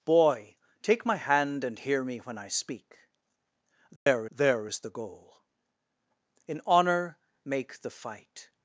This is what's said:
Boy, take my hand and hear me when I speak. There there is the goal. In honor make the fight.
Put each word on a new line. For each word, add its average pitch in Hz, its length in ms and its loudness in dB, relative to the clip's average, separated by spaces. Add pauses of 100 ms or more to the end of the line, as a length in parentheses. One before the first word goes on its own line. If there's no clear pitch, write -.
Boy, 151 540 4 (240)
take 233 240 2
my 226 120 0
hand 143 460 0
and 117 140 -6
hear 135 260 -2
me 127 160 -8
when 113 180 -12
I 101 100 -12
speak. - 500 -8 (920)
There 123 400 0
there 123 360 0
is 107 140 -10
the 113 100 -12
goal. - 540 -14 (1040)
In 156 180 -10
honor 175 520 2 (280)
make 139 360 -6
the 120 100 -8
fight. - 600 -18 (140)